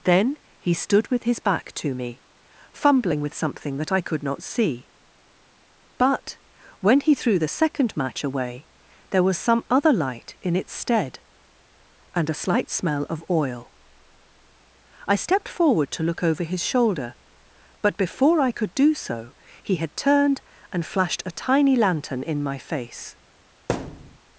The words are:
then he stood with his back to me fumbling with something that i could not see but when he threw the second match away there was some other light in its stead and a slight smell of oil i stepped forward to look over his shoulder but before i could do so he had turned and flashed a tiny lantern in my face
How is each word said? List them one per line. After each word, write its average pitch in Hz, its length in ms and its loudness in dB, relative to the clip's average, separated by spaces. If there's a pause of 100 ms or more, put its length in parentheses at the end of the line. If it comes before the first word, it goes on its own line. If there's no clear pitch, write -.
then 208 360 2 (180)
he 175 160 0
stood 202 360 2
with 247 140 -2
his 240 160 0
back - 340 -2
to 143 200 -4
me 127 280 -6 (520)
fumbling 226 480 2
with 147 120 -4
something 143 440 -6
that 151 140 -4
i 190 100 2
could 156 220 -4
not 139 180 -4
see 139 480 -4 (1080)
but - 400 0 (420)
when 247 220 4
he 311 120 4
threw 220 240 2
the 156 100 0
second 277 500 0
match 131 280 -4
away 131 440 -4 (420)
there 190 120 4
was 185 140 2
some 233 340 2
other 277 220 4
light 135 480 -4
in 170 160 0
its 175 160 -4
stead - 480 -2 (920)
and 160 160 0
a 151 120 -6
slight - 280 0
smell 147 400 -2
of 160 180 -6
oil 135 460 -2 (1300)
i 202 100 2
stepped - 320 -2
forward 214 440 2
to - 120 -4
look 165 200 -2
over 165 200 0
his 170 200 -4
shoulder 175 520 0 (680)
but 208 140 2
before 294 440 2
i 254 120 2
could - 220 -4
do 302 200 4
so 117 380 -8 (300)
he 190 140 0
had 160 200 -6
turned 285 460 2 (300)
and 170 120 -2
flashed - 400 -4
a 175 80 -8
tiny 269 440 2
lantern 165 460 0
in 147 220 -2
my 139 160 -4
face - 580 -8 (1200)